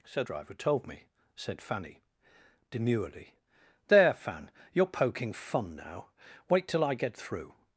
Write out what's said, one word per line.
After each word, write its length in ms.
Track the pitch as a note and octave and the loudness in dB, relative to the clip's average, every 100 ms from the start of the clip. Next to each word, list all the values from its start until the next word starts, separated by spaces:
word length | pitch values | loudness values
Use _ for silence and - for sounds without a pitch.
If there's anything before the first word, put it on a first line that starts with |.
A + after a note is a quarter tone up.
"So 200 | - C#3+ | -4 -4
driver 300 | A#2+ D2+ - | -4 -6 -10
told 320 | G#2 D3+ C#3+ - | -4 0 0 -2
me," 180 | - _ _ _ - | -16 _ _ _ -10
said 240 | - G2 | -8 -8
Fanny, 400 | - G#2+ F2 - _ _ _ - - _ _ | -6 -8 -8 -16 _ _ _ -20 -20 _ _
demurely. 680 | A2+ A#2 A#2 E2+ D2+ - _ _ _ _ _ - | -2 0 0 -2 -8 -18 _ _ _ _ _ 6
"There, 260 | G3+ E3+ | 8 8
Fan, 360 | A#2 - D#2+ - - - | 4 -6 -8 -14 -20 -4
you're 140 | E3+ F#3 | 0 0
poking 480 | - B2+ - A#2 | 2 0 0 -8
fun 420 | - - C#3+ F#2 D2+ | -8 -4 -4 -4 -10
now. 320 | D#2 F2+ - _ - - _ | -12 -14 -16 _ -20 -20 _
Wait 180 | F#3 - | 0 2
till 160 | E3 | 0
I 120 | D3 | 0
get 200 | B2+ C3 | 0 -4
through. 380 | - - F#2 C2+ - _ | -6 -8 -8 -8 -18 _